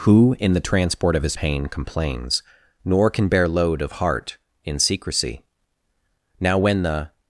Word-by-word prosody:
Who 115 +4 +7
in 100 -3 +2
the 90 - -1
transport 90 -2 +1
of 80 - 0
his - - -2
pain 70 -2 -3
complains, 65 -8 -3 0.4
Nor 95 +4 +3
can 105 -5 -1
bear 90 -2 +4
load 85 -2 0
of 70 - -5
heart - - -3 0.3
in 70 - -6
secrecy?" - - 0 1.0
Now 90 +1 +1
when 100 0 +2
the 75 -2 -4
90 Hz, 155 wpm, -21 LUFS, 75-95 Hz, 1.0 s, Who